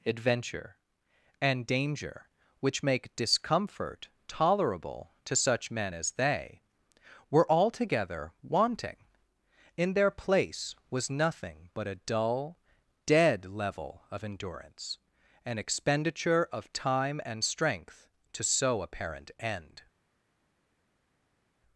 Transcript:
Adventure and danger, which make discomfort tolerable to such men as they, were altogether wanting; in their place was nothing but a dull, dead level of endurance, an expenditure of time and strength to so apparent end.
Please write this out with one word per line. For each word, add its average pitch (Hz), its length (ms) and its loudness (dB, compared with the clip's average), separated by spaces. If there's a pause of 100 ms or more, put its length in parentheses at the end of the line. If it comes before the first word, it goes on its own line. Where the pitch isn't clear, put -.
Adventure 117 720 -2 (600)
and 131 280 0
danger, 135 600 -2 (320)
which 135 220 0
make 135 340 0
discomfort 117 920 0 (180)
tolerable 123 840 2 (140)
to 139 100 -2
such - 340 4
men 104 240 -2
as 85 200 -2
they, 120 500 -2 (680)
were 156 220 6
altogether 127 800 2 (100)
wanting; 196 540 0 (800)
in 180 200 0
their 202 160 4
place 170 600 -2 (160)
was 127 200 -4
nothing 113 640 -4
but 104 140 -4
a 98 80 -6
dull, 117 640 -2 (480)
dead 147 380 4
level 95 680 -6
of 101 120 -8
endurance, 92 760 -10 (440)
an 117 140 -4
expenditure 160 960 0
of 110 220 -8
time 135 520 0
and 110 180 -6
strength - 640 -4 (240)
to - 120 -8
so 120 400 2
apparent 78 560 -10
end. 98 420 -8 (1900)